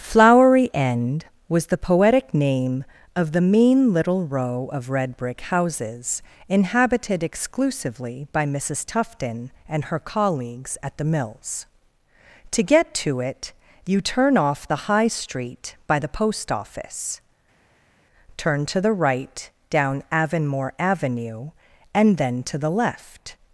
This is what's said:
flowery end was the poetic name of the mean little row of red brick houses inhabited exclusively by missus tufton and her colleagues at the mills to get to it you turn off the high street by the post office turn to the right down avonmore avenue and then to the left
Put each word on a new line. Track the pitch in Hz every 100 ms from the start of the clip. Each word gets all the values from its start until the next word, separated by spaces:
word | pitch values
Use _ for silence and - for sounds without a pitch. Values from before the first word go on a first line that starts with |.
flowery | - 220 226 247 262 262 254
end | 151 131 120 120 151 - _ _
was | 165 -
the | 180
poetic | - 180 208 254 -
name | 151 143 131 127 127 131 - -
of | - 160
the | 170
mean | 180 214 247 262 262
little | 165 160 185
row | 160 135 123 123 131
of | 143 123
red | 135 131
brick | 123 123 120
houses | - 180 175 - 110 120 120 - - - -
inhabited | 196 180 240 247 240 - 185
exclusively | 160 - - - 269 - 135 113 123 127 143
by | 156
missus | 147 143 - 147
tufton | - 226 220 - 127 113 123 - -
and | 151
her | - 160
colleagues | - 214 208 151 120 120 131 -
at | 139 -
the |
mills | 151 160 113 - - - - _ _ _ _ _ _ - -
to | -
get | 170 302 339
to | - 156 127
it | 127 - - - _ _
you | - 196
turn | - - 269 240
off | 143 143 -
the | 147 -
high | 208 226
street | - - 135 123 - - - -
by | 147
the | 147
post | - 220 208 -
office | 113 - - - - - - _ _ _ _ _ _ _ _ _ _ - -
turn | 165 143 147
to | 190
the | 208
right | 208 147 127 135 - - _ _
down | 156 139 135 -
avonmore | 160 156 170 147 135 131 -
avenue | 180 180 139 120 117 113 143 _ _ _ _
and | 196 220 175
then | 131 123
to | 123 151
the | 151
left | 185 226 - - - - - _